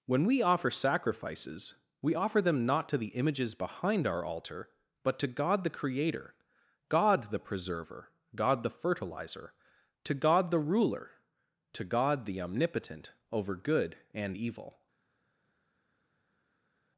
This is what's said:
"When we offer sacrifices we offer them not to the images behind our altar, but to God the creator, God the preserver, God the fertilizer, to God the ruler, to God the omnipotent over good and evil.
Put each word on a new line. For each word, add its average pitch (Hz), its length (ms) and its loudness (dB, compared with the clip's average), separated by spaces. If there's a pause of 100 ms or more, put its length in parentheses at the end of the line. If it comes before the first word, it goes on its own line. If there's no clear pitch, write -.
"When 127 200 4
we 254 160 4
offer 180 280 4
sacrifices 104 1040 -2 (260)
we 156 140 2
offer 202 260 2
them 156 240 2
not 143 240 0
to 147 80 0
the 110 120 -2
images 131 440 0
behind 170 540 0
our 87 180 0
altar, 82 480 -8 (300)
but 131 160 0
to 139 80 0
God 160 360 0
the 170 60 0
creator, 143 640 -2 (540)
God 165 420 4
the 104 80 -2
preserver, 87 720 -6 (240)
God 117 280 2
the 113 60 0
fertilizer, 85 840 -6 (500)
to 151 100 -2
God 160 380 4
the 170 80 4
ruler, 156 520 0 (640)
to - 100 -8
God 120 420 0
the 95 160 -4
omnipotent 92 720 -4 (180)
over 101 240 -2
good 98 420 0 (160)
and 101 220 -4
evil. 107 480 -8 (2250)